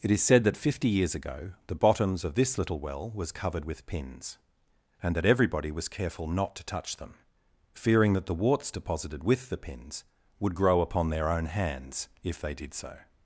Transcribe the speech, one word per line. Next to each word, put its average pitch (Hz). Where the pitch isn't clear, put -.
It 107
is 104
said 123
that 104
fifty 135
years 95
ago 73
the 90
bottoms 98
of 80
this 127
little 87
well 71
was 98
covered 82
with 80
pins; -
and 87
that 82
everybody 101
was 78
careful 85
not 92
to -
touch -
them, -
fearing 110
that 95
the 92
warts 110
deposited 78
with 127
the 85
pins 71
would 95
grow 92
upon 82
their 78
own 82
hands 78
if -
they 76
did 71
so. -